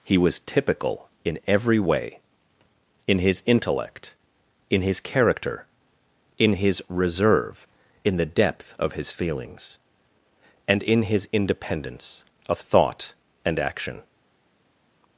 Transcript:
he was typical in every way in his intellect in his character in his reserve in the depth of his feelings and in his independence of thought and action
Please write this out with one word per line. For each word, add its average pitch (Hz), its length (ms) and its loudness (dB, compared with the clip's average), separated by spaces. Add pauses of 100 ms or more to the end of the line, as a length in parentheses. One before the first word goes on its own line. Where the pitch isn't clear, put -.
he 95 140 2
was 87 240 2
typical - 680 -4 (140)
in 82 240 -4
every 110 320 2
way 73 420 -2 (840)
in 95 140 4
his 92 260 2
intellect 85 720 -2 (540)
in 98 120 2
his 95 180 0
character - 680 -2 (720)
in 107 160 4
his 95 360 0
reserve 90 800 0 (360)
in 95 140 0
the 82 80 0
depth 85 540 -2
of 78 140 -2
his - 180 -8
feelings 76 680 -8 (880)
and 101 160 2
in 113 200 2
his 104 280 -2
independence 87 920 -4 (260)
of 85 100 -2
thought - 540 2 (320)
and 82 140 0
action 71 420 -6 (1160)